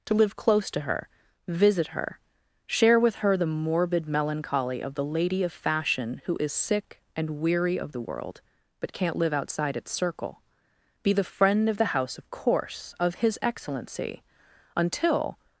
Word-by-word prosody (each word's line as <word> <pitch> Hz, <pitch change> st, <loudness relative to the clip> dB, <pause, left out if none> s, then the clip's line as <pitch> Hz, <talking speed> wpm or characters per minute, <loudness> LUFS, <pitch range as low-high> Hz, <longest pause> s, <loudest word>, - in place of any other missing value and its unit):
To -, -, +1 dB
live 215 Hz, -1 st, +4 dB
close 210 Hz, -2 st, +3 dB
to 145 Hz, -, -2 dB
her, 140 Hz, -, -3 dB, 0.4 s
visit 175 Hz, -1 st, +4 dB
her, -, -, -6 dB, 0.5 s
share 230 Hz, 0 st, +6 dB
with 230 Hz, -2 st, +4 dB
her 200 Hz, -2 st, +3 dB
the 180 Hz, -, +1 dB
morbid 160 Hz, +1 st, 0 dB
melancholy 150 Hz, -4 st, -1 dB
of 135 Hz, -, -7 dB
the 140 Hz, -1 st, -1 dB
lady 175 Hz, +5 st, 0 dB
of 175 Hz, -2 st, -2 dB
fashion 130 Hz, -6 st, -1 dB
who 175 Hz, -, -1 dB
is 150 Hz, -1 st, -1 dB
sick 210 Hz, -1 st, -1 dB
and 155 Hz, -2 st, -4 dB
weary 175 Hz, +2 st, +2 dB
of -, -, -6 dB
the 125 Hz, -, -6 dB
world, 60 Hz, -, -8 dB, 0.4 s
but -, -, -6 dB
can't 175 Hz, -3 st, -1 dB
live 165 Hz, -2 st, +1 dB
outside 145 Hz, 0 st, -2 dB
its -, -, -8 dB
circle, 175 Hz, -2 st, -3 dB, 0.6 s
be 200 Hz, -2 st, +4 dB
the 200 Hz, 0 st, +2 dB
friend 200 Hz, +4 st, +3 dB
of 215 Hz, -, -1 dB
the 225 Hz, -, +4 dB
house 130 Hz, -, -1 dB
of -, -, -18 dB
course, -, -, -1 dB
of 175 Hz, 0 st, +1 dB
his 225 Hz, -2 st, +1 dB
Excellency... 145 Hz, -, -4 dB, 0.5 s
until 295 Hz, -, +1 dB
170 Hz, 170 wpm, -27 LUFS, 150-200 Hz, 0.6 s, share